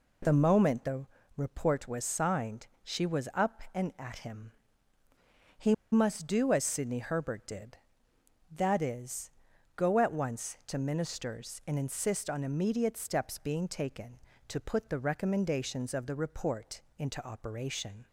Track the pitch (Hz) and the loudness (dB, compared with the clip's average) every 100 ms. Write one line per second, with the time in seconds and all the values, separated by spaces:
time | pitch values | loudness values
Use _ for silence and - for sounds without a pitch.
0 | _ _ 160 147 156 202 180 117 - 131 | _ _ 4 6 8 6 6 4 -2 -4
1 | 139 - _ - 143 - 165 143 - 120 | -8 -20 _ -6 -4 0 2 2 -2 -6
2 | - - 165 180 110 110 - _ - - | -4 0 2 2 -2 -8 -16 _ -8 -2
3 | 175 160 127 - 220 - - 185 185 - | 0 0 -2 0 0 0 -8 -4 -4 -4
4 | 131 117 117 107 113 _ _ _ _ _ | -10 -10 -10 -10 -14 _ _ _ _ _
5 | _ _ _ _ _ - 220 214 _ 226 | _ _ _ _ _ 0 2 2 _ 4
6 | 214 - 160 208 269 160 - - 123 123 | 4 0 0 2 4 4 2 -2 -2 -2
7 | - 165 147 107 - 101 110 - _ _ | 0 -2 -2 -8 -8 -10 -12 -20 _ _
8 | _ _ _ _ _ 156 185 196 147 120 | _ _ _ _ _ 0 2 4 2 -2
9 | 123 - - _ _ _ _ - 175 214 | -8 -10 -10 _ _ _ _ 0 4 6
10 | 233 151 131 117 - - - 139 139 151 | 4 2 -2 -2 -8 -10 -6 -2 0 0
11 | 170 - 123 113 - - - 147 139 - | -2 -4 -6 -8 -12 -12 -4 -2 -2 -2
12 | 214 196 - 147 139 143 202 233 233 226 | -2 -2 -2 -4 -2 0 0 2 0 -2
13 | - 156 - - 147 151 180 - 139 - | -2 0 0 -8 -4 -2 -2 -4 -4 -6
14 | 120 123 - - - - - - - 147 | -14 -16 -20 -20 -8 -6 -2 -2 -2 -2
15 | 139 151 190 196 175 143 127 127 127 139 | -2 0 0 2 2 0 0 -4 -2 -4
16 | 123 143 156 - 170 113 - - _ - | -4 -4 -4 -2 -2 -2 -6 -16 _ -6
17 | 147 - 127 110 113 113 131 - - 104 | -6 -4 -8 -8 -8 -6 -6 -6 -8 -12
18 | 123 | -18